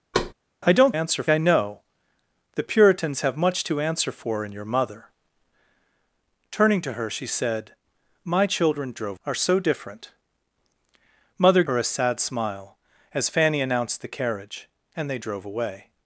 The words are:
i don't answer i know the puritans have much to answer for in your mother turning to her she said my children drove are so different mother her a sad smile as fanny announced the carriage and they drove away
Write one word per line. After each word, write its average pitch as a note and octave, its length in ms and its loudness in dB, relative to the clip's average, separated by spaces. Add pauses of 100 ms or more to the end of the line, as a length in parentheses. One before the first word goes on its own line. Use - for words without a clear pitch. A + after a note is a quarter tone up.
(640)
i F3 60 6
don't A#3+ 240 6
answer D#3+ 340 -2
i D#3 100 4
know C3 440 2 (720)
the D3+ 80 -2
puritans F#3 560 4
have C3 160 0
much F3+ 300 0
to D3 160 -2
answer D#3+ 320 -2
for G#2+ 320 -4
in G2+ 80 -12
your G#2 100 -10
mother A2 480 -4 (1400)
turning G#3 300 4
to C3 120 -6
her A2 160 -4
she C3 160 -8
said A2+ 480 -4 (500)
my F#3 240 2
children C#3+ 460 0
drove G2+ 300 -6
are C#3 100 -4
so F#3 260 2
different C3+ 500 -4 (1300)
mother F3+ 260 6
her C3 120 0
a A#2 60 0
sad B2 360 -2
smile G2+ 600 -6 (340)
as C3+ 160 -2
fanny D#3 320 2
announced B2 400 -2
the - 60 -12
carriage G#2+ 600 -6 (280)
and D3 160 -4
they C3 80 -4
drove G2+ 260 -6
away G2+ 460 -6 (160)